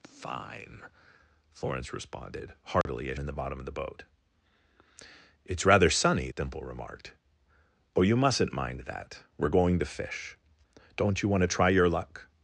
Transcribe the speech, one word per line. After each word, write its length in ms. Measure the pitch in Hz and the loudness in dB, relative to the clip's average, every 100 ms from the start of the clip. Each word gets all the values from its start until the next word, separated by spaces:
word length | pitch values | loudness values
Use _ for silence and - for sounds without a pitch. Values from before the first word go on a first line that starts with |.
"Fine," 800 | - - - 123 104 110 - 117 - _ _ _ _ _ _ | -20 -16 -12 -10 -12 -16 -18 -20 -20 _ _ _ _ _ _
Florence 420 | - 82 65 65 | -10 -6 -6 -8
responded, 600 | - - - - - - - | -10 -10 -12 -12 -12 -12 -16
heartily, 440 | - 92 - 60 67 | -2 0 0 -4 -6
as 100 | 69 | -6
in 80 | 71 | -6
the 60 | |
bottom 260 | 71 69 67 | -6 -8 -8
of 80 | 67 | -10
the 40 | |
boat. 340 | 71 - - - _ _ _ _ _ _ _ _ - - - - _ | -10 -10 -12 -20 _ _ _ _ _ _ _ _ -20 -20 -20 -20 _
"It's 200 | - 90 | -8 0
rather 260 | 95 98 85 | 6 8 8
sunny," 400 | - 170 101 65 - | 6 2 2 -2 -6
Dimple 280 | 71 - | -6 -8
remarked. 500 | 65 62 57 - - _ _ _ _ _ _ _ _ - | -12 -10 -12 -14 -20 _ _ _ _ _ _ _ _ 2
"Oh, 60 | |
you 160 | 95 120 | 4 4
mustn't 340 | 135 120 95 | 2 2 -2
mind 300 | 67 64 64 | -2 -6 -8
that. 380 | - 50 - - - - | -10 -12 -14 -20 -20 -2
We're 120 | 76 | 2
going 300 | 92 90 87 | 4 4 2
to 80 | 73 | 0
fish. 500 | - - - - - _ _ _ - _ - | -6 -10 -10 -12 -18 _ _ _ -20 _ -2
Don't 260 | 92 98 | 0 2
you 60 | 104 | 2
want 140 | 98 | 2
to 60 | 90 | 2
try 220 | - 90 | 4 4
your 180 | 95 87 | 6 4
luck?" 400 | 85 - - - _ | 2 -6 -18 -20 _